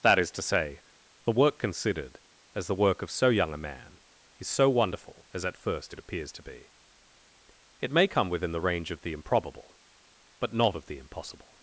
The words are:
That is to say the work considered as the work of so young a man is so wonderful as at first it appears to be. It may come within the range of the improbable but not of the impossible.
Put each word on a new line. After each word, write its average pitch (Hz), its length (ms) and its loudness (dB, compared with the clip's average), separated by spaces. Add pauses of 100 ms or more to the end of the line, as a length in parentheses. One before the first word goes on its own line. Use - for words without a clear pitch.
That 104 180 6
is 87 120 0
to - 100 -8
say 78 400 -2 (440)
the 120 60 0
work 139 280 4
considered 87 600 -4 (360)
as 95 120 -4
the 101 80 0
work 98 260 4
of 92 100 -8
so - 180 2
young 92 240 2
a 76 40 -8
man 71 420 -12 (380)
is - 100 -12
so - 220 4
wonderful 117 640 -2
as 90 120 -6
at 90 120 -4
first - 360 -6
it - 80 -14
appears 80 340 -8
to - 100 -18
be. 64 260 -18 (1120)
It 127 100 -6
may 170 160 4
come 104 220 0
within 85 240 -2
the 82 80 -2
range 87 300 -2
of 82 100 -8
the 82 120 -6
improbable 80 640 -4 (640)
but 113 140 -4
not 113 220 2
of 80 100 -8
the 71 140 -10
impossible. - 640 -16